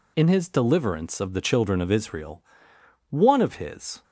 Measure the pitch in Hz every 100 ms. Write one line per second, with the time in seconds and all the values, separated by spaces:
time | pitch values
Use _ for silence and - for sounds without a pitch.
0 | _ - 160 190 170 - 120 170 117 80
1 | 82 - 95 92 - 127 101 92 87 107
2 | 110 80 76 80 _ _ _ _ _ _
3 | _ 143 226 277 196 - 80 - - -
4 | _